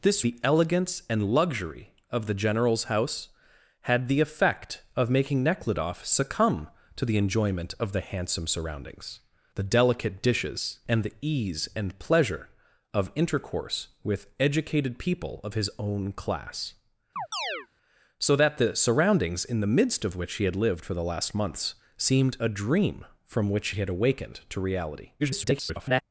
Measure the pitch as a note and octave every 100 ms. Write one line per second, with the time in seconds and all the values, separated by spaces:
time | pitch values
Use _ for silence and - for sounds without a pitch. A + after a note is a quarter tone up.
0 | G3 G3 A#2+ - C3 D#3 E3 F3 F3+ -
1 | - A2+ G2+ B2+ F3+ A2+ E2+ B1+ - _
2 | _ A#2+ G#2 G2 G#2+ G#2+ A#2+ A2+ - G#2+
3 | C3 - - _ _ _ _ _ - B2
4 | B2+ C#3 D3+ - F3+ - - - _ -
5 | A#2+ C3 C3+ C#3 C3+ F#3 - F2+ E2 F2+
6 | - - C3+ - A3+ F#2 D2+ - _ -
7 | A#2+ G#2+ G2+ G#2+ G#2 F2+ E2+ - A2 G2
8 | - F#2+ F2 - E2 E2+ D#2+ D2 B1 -
9 | - - _ _ _ - G2 A#2 B2 A#2+
10 | A2+ F#2+ B2 A#2 D2+ A#1 - - - A#2
11 | G#2 - D3+ D3 G2+ D2+ - G#2+ G2 -
12 | - E3 A#2+ E2 - _ _ _ _ G2+
13 | G2 - E3+ D3 - E2 C2+ - - _
14 | G#2 G2 - - C#3+ D3 D3+ D3+ C3+ A#2+
15 | F3+ F3 - - G#2 A2 G2+ - G#2 G2+
16 | G2 - - F2 - - - - _ _
17 | _ - G5+ G#5 F#5 C5+ - _ _ _
18 | _ _ - C#3 D3 - A2+ - - A#2
19 | F#3 F#3+ F2 F2 - A2+ G2+ C3+ C3 -
20 | G2 F2+ F2 - G2 F#2 A2+ E2+ - E2+
21 | E2+ E2 - G#2 G2 - - - _ -
22 | - C3+ C3 - A2+ G2+ G#2 F3 E3 -
23 | - _ _ A#2+ G2+ G2+ - G2+ F#2+ F2+
24 | B2 C3+ A1 - - - F#2+ F#2 D#2+ D2
25 | - _ D3 B2+ - C#3+ - - - D#3+
26 | _